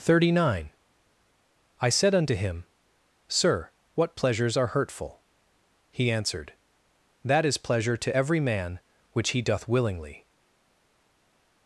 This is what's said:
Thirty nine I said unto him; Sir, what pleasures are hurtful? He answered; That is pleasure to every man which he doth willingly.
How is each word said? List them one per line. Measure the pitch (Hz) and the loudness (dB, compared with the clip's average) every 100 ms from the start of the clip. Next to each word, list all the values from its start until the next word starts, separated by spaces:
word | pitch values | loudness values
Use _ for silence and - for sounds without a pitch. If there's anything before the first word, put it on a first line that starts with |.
Thirty | - 165 170 175 | 4 4 4 4
nine | 160 92 78 _ _ _ _ _ _ _ _ _ _ _ | 2 0 -6 _ _ _ _ _ _ _ _ _ _ _
I | 123 | 0
said | - 196 | 2 4
unto | 190 151 | 2 2
him; | 107 101 85 - _ _ _ _ _ _ | 0 -2 -6 -12 _ _ _ _ _ _
Sir, | - 180 104 - _ _ | 0 2 2 -4 _ _
what | - 165 | -2 -2
pleasures | - 131 113 120 131 | 0 -2 0 0 0
are | 123 | 0
hurtful? | 143 131 - - - _ _ _ _ _ _ _ | -2 -4 -8 -12 -14 _ _ _ _ _ _ _
He | - 123 | -2 0
answered; | 113 101 87 71 _ _ _ _ _ _ _ | 0 -4 -8 -12 _ _ _ _ _ _ _
That | 123 147 156 | 0 2 2
is | - | -2
pleasure | - 120 113 117 | -2 0 0 -2
to | - | 0
every | 131 139 165 | 0 0 0
man | 139 104 87 90 _ _ _ | 0 -2 -4 -10 _ _ _
which | 120 107 | -4 -2
he | 127 | -2
doth | 117 101 - | 0 -2 0
willingly. | 123 117 90 76 71 _ _ _ _ _ _ _ _ _ _ _ _ _ _ | 0 0 -4 -10 -16 _ _ _ _ _ _ _ _ _ _ _ _ _ _